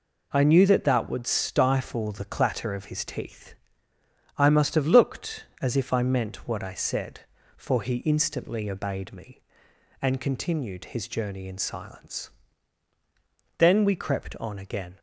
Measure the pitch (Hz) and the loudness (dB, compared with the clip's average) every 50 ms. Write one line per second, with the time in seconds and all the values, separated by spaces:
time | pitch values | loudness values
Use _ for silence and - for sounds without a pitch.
0 | _ _ _ _ _ _ - 143 143 147 160 175 196 175 196 - - - 120 117 | _ _ _ _ _ _ 2 4 6 8 8 8 8 8 6 4 4 2 2 2
1 | - - - 127 120 - - - - - - 147 127 131 135 131 - - - 120 | 0 -2 -6 -6 -4 -4 -4 -4 -4 0 2 2 4 4 2 0 -2 -2 -4 -4
2 | 110 107 101 - 101 - - - 135 110 - - - 110 101 98 - - - - | -4 -4 -4 -6 -8 -8 0 0 0 0 0 -4 -6 -4 -4 -6 -8 -10 -10 -10
3 | - - - - - - - - - - - _ _ _ _ _ _ _ _ _ | -10 -8 -6 -8 -8 -8 -12 -20 -20 -20 -20 _ _ _ _ _ _ _ _ _
4 | _ _ _ _ _ _ _ - 143 147 151 151 147 - - 156 135 151 185 247 | _ _ _ _ _ _ _ 2 4 6 6 4 2 4 2 0 2 6 6 6
5 | - - - - - - - - - _ _ _ 143 123 117 139 131 - 131 123 | 6 6 -4 -14 -12 -12 -14 -14 -16 _ _ _ -4 0 0 0 0 0 0 0
6 | 123 127 131 127 113 104 95 - - - 113 104 95 95 92 - - - - 110 | 2 2 0 0 -2 -4 -8 -12 -6 -6 -4 -4 -4 -8 -8 -8 -6 -4 -4 -4
7 | 95 - - - - _ _ _ _ _ _ _ - - 135 117 - 135 120 123 | -4 -6 -12 -18 -20 _ _ _ _ _ _ _ -4 -2 -2 0 0 -2 -4 -2
8 | - 156 151 156 - - - 131 - - 117 113 107 104 98 95 101 101 98 95 | 0 0 0 0 0 -2 -4 -8 -8 -6 -6 -6 -4 -4 -4 -4 -4 -4 -4 -4
9 | 95 - - 90 85 - 131 _ _ _ _ _ _ _ _ _ _ _ _ _ | -6 -8 -10 -16 -16 -18 -20 _ _ _ _ _ _ _ _ _ _ _ _ _
10 | - 131 131 131 - 139 135 - - - 165 156 135 104 92 90 - - - 117 | -2 -2 -2 0 -2 -4 -4 -2 -2 -2 -2 -2 -2 -6 -8 -10 -12 -8 -8 -8
11 | - - - 120 107 101 98 95 95 95 92 95 - - - 92 92 107 - - | -8 -4 -4 -4 -4 -4 -6 -8 -8 -8 -6 -6 -6 -6 -6 -10 -10 -12 -18 -20
12 | - - - - - - _ _ _ _ _ _ _ _ _ _ _ _ _ _ | -18 -12 -12 -12 -12 -12 _ _ _ _ _ _ _ _ _ _ _ _ _ _
13 | _ _ _ _ _ _ _ _ _ _ _ - 165 170 190 214 208 196 196 185 | _ _ _ _ _ _ _ _ _ _ _ 4 4 4 6 4 4 2 0 0
14 | - - 143 95 - - - - - 110 104 98 98 - - 101 90 90 92 _ | -2 -4 -4 -2 -4 -10 -10 -6 -6 -6 -6 -8 -8 -8 -8 -8 -8 -10 -14 _